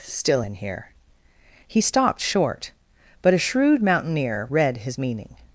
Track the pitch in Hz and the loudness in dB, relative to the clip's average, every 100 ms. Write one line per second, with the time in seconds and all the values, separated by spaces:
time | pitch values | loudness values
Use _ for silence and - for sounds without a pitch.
0 | - - - 135 110 98 101 90 - _ | -6 -4 0 0 -2 -8 -8 -10 -12 _
1 | _ _ _ _ _ _ _ 220 - 262 | _ _ _ _ _ _ _ 0 2 2
2 | 254 - - 202 143 - - _ _ _ | 2 0 -2 0 0 -2 -12 _ _ _
3 | _ _ 185 185 - 254 285 294 202 175 | _ _ 2 2 0 2 4 4 4 2
4 | 156 156 127 104 117 151 143 123 120 123 | 0 -2 -2 -4 -2 0 0 -2 -8 -6
5 | 131 110 - - - | -6 -6 -10 -20 -20